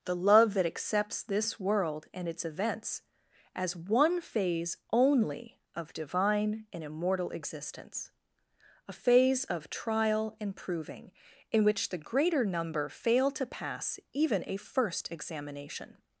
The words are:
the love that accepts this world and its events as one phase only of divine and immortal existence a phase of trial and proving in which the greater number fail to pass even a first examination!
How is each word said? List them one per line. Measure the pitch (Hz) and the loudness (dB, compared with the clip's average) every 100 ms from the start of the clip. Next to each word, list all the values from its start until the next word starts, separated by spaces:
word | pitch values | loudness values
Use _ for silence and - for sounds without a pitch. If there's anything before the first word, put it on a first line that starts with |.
the | - | -4
love | 180 190 214 226 | 0 8 8 8
that | 196 | 2
accepts | 170 - - 208 208 - | 0 -2 -2 -2 -2 -6
this | - 202 214 - | -2 -2 -2 -2
world | 190 214 170 151 - | 0 2 0 -4 -10
and | 185 175 | -6 -6
its | 160 | -4
events | 165 151 220 214 - - _ _ _ _ _ | -4 -2 -2 -2 -6 -6 _ _ _ _ _
as | - 185 | -4 -4
one | 175 175 226 311 359 | -4 0 4 4 2
phase | - 226 185 165 170 - _ | -2 0 0 0 -2 -8 _
only | 226 269 277 165 - - _ _ | 4 6 4 2 -2 -10 _ _
of | - 156 | -10 -8
divine | - 147 180 202 208 214 214 214 | -8 -4 0 2 2 0 -2 -8
and | 165 | -10
immortal | 151 156 180 185 175 | -8 -2 0 0 -2
existence | 170 151 147 - - - - - _ _ _ _ _ - _ - | -4 -8 -8 -10 -12 -10 -12 -12 _ _ _ _ _ -20 _ -14
a | |
phase | - - 247 262 254 | -2 6 6 6 2
of | - 175 - | 0 -4 -4
trial | - - 220 220 214 220 220 | -6 -2 0 2 0 -2 -4
and | 208 | -6
proving | 196 - 170 151 139 - _ - - _ | -6 -4 -4 -4 -12 -14 _ -20 -20 _
in | 220 | 4
which | 208 208 - | 4 2 -4
the | 170 | -6
greater | - 254 339 320 | -2 0 2 2
number | 214 175 165 151 147 | 0 0 -2 -2 -4
fail | - 226 247 269 | -2 2 2 2
to | 269 | -2
pass | 262 - 151 127 - - _ | -6 -6 -8 -4 -6 -6 _
even | 277 311 - - | -2 0 0 -2
a | 196 | -8
first | - - 214 - - | -2 0 0 -2 -6
examination! | 165 - 156 147 143 143 - - - _ _ | -8 -6 -6 -8 -10 -10 -10 -12 -16 _ _